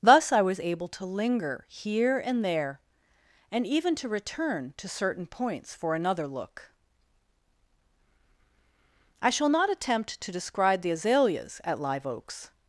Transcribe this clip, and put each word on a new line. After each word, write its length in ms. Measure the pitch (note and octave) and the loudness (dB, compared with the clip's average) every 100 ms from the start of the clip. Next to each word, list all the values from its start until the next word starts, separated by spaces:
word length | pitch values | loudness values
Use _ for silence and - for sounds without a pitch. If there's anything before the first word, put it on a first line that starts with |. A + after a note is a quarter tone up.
Thus 280 | G#3+ D4 - | 10 8 8
I 100 | A#3 | 2
was 180 | F#3 F#3 | 2 0
able 280 | E3+ E3+ F3 | -4 -4 -8
to 160 | - F#3 | -10 -8
linger 600 | G3 A3+ A#3+ D3+ C3 _ | -4 0 0 -2 -6 _
here 500 | - G#3+ G#3+ B3 C4 | -10 -4 0 0 0
and 260 | - B3 | -2 -2
there, 360 | G3 D#3+ C#3+ C#3+ _ _ _ _ _ _ _ | 0 0 -2 -6 _ _ _ _ _ _ _
and 140 | A3+ G#3+ | -4 0
even 300 | D4 F4 D#4+ | 0 0 -2
to 120 | B3 | -2
return 640 | G#3 - - D#4+ F3+ C3 - | -4 -6 -4 -2 -2 -6 -12
to 100 | F#3 | -12
certain 380 | - F#3+ - F3 | -4 -4 -4 -10
points 480 | - B3 D3 - | -6 -6 -6 -10
for 200 | - E3 | -8 -4
another 340 | D#3+ F3+ F#3 C#3+ | 0 0 -2 -4
look. 440 | C3+ F#2 - - _ _ _ _ _ _ _ _ _ _ _ _ _ _ _ _ _ _ _ _ _ _ _ _ _ | -8 -10 -14 -20 _ _ _ _ _ _ _ _ _ _ _ _ _ _ _ _ _ _ _ _ _ _ _ _ _
I 80 | B3 | 0
shall 200 | - D4 | 2 4
not 200 | D#4 G4 | 4 2
attempt 520 | F#4+ - A3+ G#3+ - | 0 0 -2 -2 -10
to 100 | - | -8
describe 500 | F3+ - - F#3+ F#3+ | -6 -6 2 4 4
the 100 | F3 | 0
azaleas 680 | E3 G#3 C4+ B3+ D3+ - - | 0 2 4 4 0 -6 -10
at 160 | E3+ C#3+ | -6 -4
Live 260 | C#3+ C3+ C3+ | -2 -4 -4
Oaks. 460 | A#2 - - - _ | -8 -10 -16 -16 _